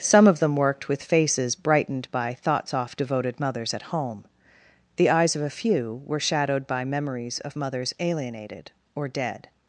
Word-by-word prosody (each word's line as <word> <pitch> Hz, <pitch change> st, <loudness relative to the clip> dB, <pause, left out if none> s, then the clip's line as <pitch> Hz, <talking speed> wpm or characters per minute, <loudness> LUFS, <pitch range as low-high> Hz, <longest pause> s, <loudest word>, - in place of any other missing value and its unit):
Some 210 Hz, 0 st, +9 dB
of 185 Hz, -6 st, +6 dB
them 155 Hz, -3 st, +2 dB
worked 140 Hz, 0 st, +1 dB
with 140 Hz, 0 st, -1 dB
faces 140 Hz, -7 st, +3 dB
brightened 150 Hz, -6 st, +1 dB
by 120 Hz, -1 st, -2 dB
thoughts 145 Hz, +3 st, -1 dB
off 125 Hz, -3 st, -3 dB
devoted 130 Hz, -2 st, -2 dB
mothers 120 Hz, -5 st, -2 dB
at -, -, -7 dB
home; 130 Hz, -, -5 dB, 0.7 s
the -, -, +5 dB
eyes 165 Hz, 0 st, +4 dB
of 150 Hz, -, -3 dB
a 145 Hz, -, -2 dB
few 125 Hz, -, -1 dB
were 150 Hz, 0 st, -2 dB
shadowed 140 Hz, -3 st, +1 dB
by 130 Hz, -1 st, -2 dB
memories 130 Hz, -3 st, -4 dB
of 145 Hz, -1 st, -10 dB
mothers 135 Hz, -3 st, -4 dB
alienated 125 Hz, -11 st, -5 dB, 0.2 s
or 145 Hz, -2 st, -4 dB
dead. -, -, -5 dB
140 Hz, 175 wpm, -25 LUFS, 125-150 Hz, 0.7 s, Some